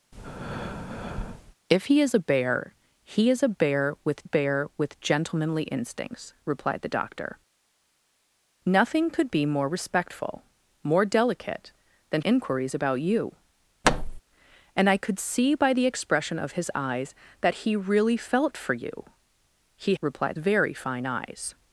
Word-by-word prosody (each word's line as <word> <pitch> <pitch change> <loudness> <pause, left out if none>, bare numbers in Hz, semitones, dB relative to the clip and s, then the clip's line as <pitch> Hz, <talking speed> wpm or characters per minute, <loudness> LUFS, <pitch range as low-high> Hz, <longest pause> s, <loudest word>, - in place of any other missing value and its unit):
'If 175 +3 +4
he 285 +1 +7
is 270 -4 +3
a - - +7
bear, 130 -7 0 0.3
he 215 +3 +2
is 255 +1 +3
a 275 - +6
bear 145 -7 +1
with 150 +4 -3
bear 145 -5 0
with 150 -2 -3
gentlemanly 160 0 0
instincts,' 240 +9 -7
replied - - -3
the - - -5
doctor. - - -5 1.3
'Nothing 240 - +4
could 330 -4 0
be 155 -7 +1
more 145 -1 +1
respectful, 180 +2 -3 0.4
more 170 +7 +4
delicate, 225 -2 0 0.4
than 155 - +1
inquiries 135 - +1
about 135 -3 0
you; 210 +7 0 1.4
and 195 +1 +6
I 195 - +4
could 200 -2 -3
see 260 +4 +2
by 275 -3 +4
the 255 0 +3
expression 165 -8 0
of - - -5
his 175 -2 -4
eyes 130 0 -3 0.3
that 180 -1 +1
he 220 -2 +2
really 210 +3 +3
felt 255 +6 +1
for - - -2
you. - - -10 0.7
He 195 - +1
replied 145 0 -2
very 200 +6 +3
fine 130 -1 -5
eyes.' 125 -3 -5
180 Hz, 135 wpm, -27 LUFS, 145-230 Hz, 1.4 s, he